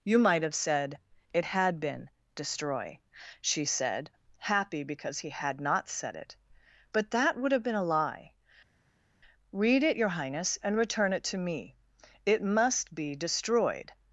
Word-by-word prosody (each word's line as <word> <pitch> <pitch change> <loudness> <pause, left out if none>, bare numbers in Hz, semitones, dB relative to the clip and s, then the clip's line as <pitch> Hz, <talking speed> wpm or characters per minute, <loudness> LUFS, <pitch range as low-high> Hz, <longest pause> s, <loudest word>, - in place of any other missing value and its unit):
"You 220 +3 +5
might 200 -8 +6
have 160 -1 -2
said 145 -2 0 0.3
it 170 +1 +1
had 185 -3 +1
been 150 -2 -5 0.2
destroy," 150 -1 -4 0.4
she 150 - +1
said, 135 +1 0 0.3
happy 200 -6 0
because 145 -1 -6
he 155 - -7
had 140 0 -4
not 145 - +1
said - - -5
it. - - -14 0.6
"But 215 0 0
that 255 +7 +3
would 275 +3 0
have 270 -2 +4
been 235 -1 -2
a 205 - +1
lie. 155 -3 -1 1.2
Read 240 +8 +4
it, - - +4
your 220 -2 +3
highness, 155 0 -2
and 205 +1 -1
return 215 -4 +2
it - - -1
to 195 - -1
me. 170 -7 -5 0.5
It 215 +1 +4
must 220 0 +3
be 150 -3 -5
destroyed." 195 +9 0
180 Hz, 155 wpm, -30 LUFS, 150-215 Hz, 1.2 s, might